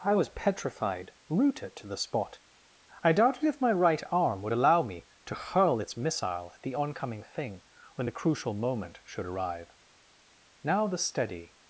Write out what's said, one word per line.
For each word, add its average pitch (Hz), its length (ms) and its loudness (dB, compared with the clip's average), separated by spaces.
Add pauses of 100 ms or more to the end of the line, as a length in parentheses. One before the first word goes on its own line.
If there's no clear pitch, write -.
I 202 120 2
was 170 140 4
petrified, 104 800 -2 (180)
rooted 202 460 2
to - 120 -14
the 98 100 -6
spot. - 420 -4 (640)
I 165 80 6
doubted 226 320 4
if 311 180 0
my 240 100 4
right 175 300 4 (100)
arm 143 300 2
would 107 120 -2
allow 143 320 4
me 92 240 -8 (180)
to 131 100 -8
hurl 165 460 2
its - 160 -6
missile 90 580 -4
at - 80 -20
the 131 120 -6
oncoming 139 500 -4
thing 107 380 -8 (340)
when 123 100 -2
the 120 80 -2
crucial 147 400 0
moment 104 520 -4
should - 220 -8
arrive. 90 440 -4 (920)
Now 196 240 0
the 185 120 -2
steady 95 580 -4 (140)